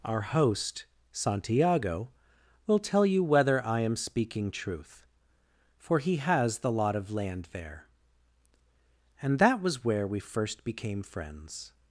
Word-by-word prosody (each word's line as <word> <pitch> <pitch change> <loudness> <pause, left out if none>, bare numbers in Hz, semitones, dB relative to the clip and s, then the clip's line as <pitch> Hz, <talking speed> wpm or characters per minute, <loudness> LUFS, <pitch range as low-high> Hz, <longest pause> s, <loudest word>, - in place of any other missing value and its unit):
Our 110 0 -2
host, 115 0 0 0.3
Santiago, 115 - 0 0.6
will 210 -1 +5
tell 205 0 +3
you 190 -1 +3
whether 140 -5 +4
I 115 +1 0
am 115 0 0
speaking 110 -2 -3
truth, 65 - -9 0.7
for 165 - +1
he 180 +3 0
has 135 -8 +1
the 130 +1 -1
lot 105 -2 0
of 105 0 -6
land 95 -4 -6
there 80 -4 -13 1.3
and 140 0 +1
that 235 +2 +6
was 175 -9 -2
where 105 -4 0
we 100 +1 -4
first 110 +1 -5
became 110 -3 -6
friends. 75 -9 -12
115 Hz, 135 wpm, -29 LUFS, 100-145 Hz, 1.3 s, that